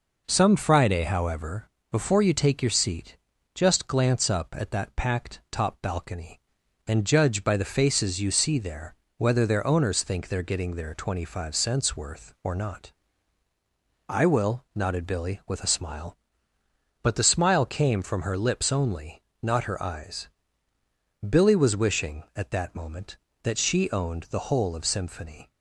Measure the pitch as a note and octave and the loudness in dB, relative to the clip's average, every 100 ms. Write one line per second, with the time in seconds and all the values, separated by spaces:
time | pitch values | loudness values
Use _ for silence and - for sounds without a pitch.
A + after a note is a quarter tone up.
0 | _ _ - - F#3+ G3 - D3+ A#2 F2+ | _ _ -4 4 6 6 6 6 6 2
1 | D#2+ F2+ E2+ E2 D#2 G2+ - _ _ A2+ | 0 0 -2 -4 -6 -8 -10 _ _ -4
2 | - G3 G3+ D3+ C#3+ C#3 A#2+ - - E2+ | 2 4 4 4 2 2 0 0 0 -4
3 | - - _ _ _ - F#3 - - C3 | -12 -20 _ _ _ 2 4 4 0 2
4 | B2+ B2+ - F#2 D#2+ - - G2+ - - | 2 2 0 -2 -4 -8 -4 -4 -4 -2
5 | B2 A#2+ - - _ - G#2 - G2 F2 | -2 -2 -6 -20 _ -4 -4 -2 -6 -6
6 | - F2 E2 - _ _ _ _ - A2 | -6 -12 -12 -20 _ _ _ _ 0 0
7 | G2+ D3+ D3 G2+ A2 G#2 F#2+ - C#3 - | 4 4 4 2 0 0 0 0 2 2
8 | G#2 F#2 G2 - - D3 F#2+ D2+ D#2+ _ | -2 -2 0 0 0 -2 -4 -10 -14 _
9 | _ _ A#2+ A#2+ A2 G#2 A#2+ D#3+ A#2+ F2+ | _ _ 2 2 2 2 2 2 2 0
10 | - F2+ - F#2 F2 F#2+ F2+ E2+ D#2 D#2 | -2 -4 -2 -4 -2 -4 -4 -4 -8 -6
11 | - F#2 E2 G2 D#2+ - - C3 - - | -6 -4 -6 -8 -6 -2 0 0 -2 -4
12 | D2 - - _ F#2+ F2+ G#2 F2+ - _ | -10 -14 -18 _ -6 -4 -6 -8 -18 _
13 | _ _ _ _ _ _ _ _ _ _ | _ _ _ _ _ _ _ _ _ _
14 | - G#2 E3+ C3+ G2+ B2 _ G#2+ F#2+ F2+ | -8 0 2 4 2 -2 _ -4 -2 -2
15 | E2+ F2+ F2 G2 - F#2+ F2+ - E2+ D2+ | -2 -4 -4 -8 -8 -6 -4 -4 -4 -10
16 | E2+ - _ _ _ _ _ _ _ _ | -12 -16 _ _ _ _ _ _ _ _
17 | A#2+ A2+ A2+ - F3 F3+ B2 - D3 G#2 | -2 2 2 4 4 4 2 0 2 0
18 | F2+ F#2+ F2 F#2+ A#2 G#2 - C#3 C3 E2+ | -2 -4 -2 -2 -2 -2 -2 0 0 -2
19 | D#2 - _ _ A2+ A#2+ G#2 F#2+ F#2 D#2+ | -8 -20 _ _ -2 -2 -2 -6 -6 -8
20 | E2+ - - _ _ _ _ _ _ _ | -12 -14 -14 _ _ _ _ _ _ _
21 | _ _ G#2 D3 G3+ G3+ C3 G2+ A2 - | _ _ 2 6 6 6 4 4 0 0
22 | D#2 D2+ - - G2 F#2+ F2 F2+ D#2+ D#2+ | -6 -10 -12 -8 -4 -4 -6 -8 -10 -10
23 | G2 - _ _ A#2 A2 - F3+ F#3+ G2+ | -12 -18 _ _ -4 -2 0 0 0 -2
24 | E2+ E2 - G2 - C#3 F#2+ E2 - G#2 | -2 -6 -6 -6 -2 0 0 -2 -4 -4
25 | F2+ - D#2+ D#2 - _ | -6 -10 -14 -14 -20 _